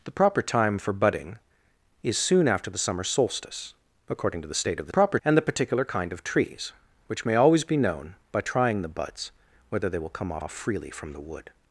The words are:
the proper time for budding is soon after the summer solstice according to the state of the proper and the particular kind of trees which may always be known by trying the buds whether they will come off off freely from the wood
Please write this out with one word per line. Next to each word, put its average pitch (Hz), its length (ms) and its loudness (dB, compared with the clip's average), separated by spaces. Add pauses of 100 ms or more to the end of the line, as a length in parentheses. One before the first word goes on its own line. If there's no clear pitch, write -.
the - 80 -10
proper 196 300 4
time 107 380 2
for 104 140 -2
budding 98 440 0 (640)
is 110 160 -2
soon 180 300 6
after 101 240 2
the 95 80 -6
summer 92 240 -2
solstice - 720 -2 (340)
according 95 320 -2
to 76 60 -12
the 76 80 -10
state 85 240 -2
of 76 80 -10
the - 60 -12
proper 196 360 2
and 156 120 4
the 156 40 6
particular 131 440 -2
kind 87 280 -4
of 87 100 -12
trees - 480 -2 (380)
which - 160 -6
may 113 100 2
always 151 300 6
be 156 120 0
known 85 380 -2 (160)
by 104 100 0
trying 113 420 0
the 82 60 -4
buds - 440 -8 (360)
whether 101 200 -2
they 87 100 -4
will 80 100 -6
come 90 220 -6
off 78 140 -6
off 78 140 -8
freely 90 400 -6
from 76 220 -12
the 71 80 -12
wood 78 300 -12 (180)